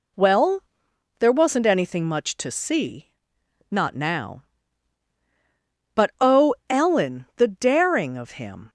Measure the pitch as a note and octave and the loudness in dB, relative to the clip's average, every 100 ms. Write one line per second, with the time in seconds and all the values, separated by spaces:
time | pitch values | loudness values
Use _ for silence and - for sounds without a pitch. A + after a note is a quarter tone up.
0 | _ - F#3+ G3+ E4+ F#4+ _ _ _ _ | _ 0 2 4 2 -2 _ _ _ _
1 | _ _ A#3 B3+ D#4+ B3 A3 F#3 F3+ F3+ | _ _ 2 4 2 2 2 2 0 -4
2 | E3 D#3 - - C3+ - - D#4 D3+ G2+ | -4 -4 -6 -10 -10 -10 -4 -4 -4 -10
3 | _ _ _ _ _ _ _ G3+ D3+ - | _ _ _ _ _ _ _ -2 -2 -4
4 | D3+ E3+ G#2 C3+ _ _ _ _ _ _ | -4 -4 -8 -14 _ _ _ _ _ _
5 | _ _ _ _ _ _ _ _ _ - | _ _ _ _ _ _ _ _ _ 0
6 | G#3 _ C4 C4+ D4 - _ C4 E4+ D#4 | 0 _ 4 4 4 0 _ 0 2 0
7 | C#3 B2+ B2+ - A#3+ F#3 B3 D4 F4+ D4+ | -2 -6 -16 -2 -2 0 0 2 0 0
8 | C#3 B2+ A#2+ - G#2+ F#2 A2 | -4 -8 -12 -14 -14 -14 -18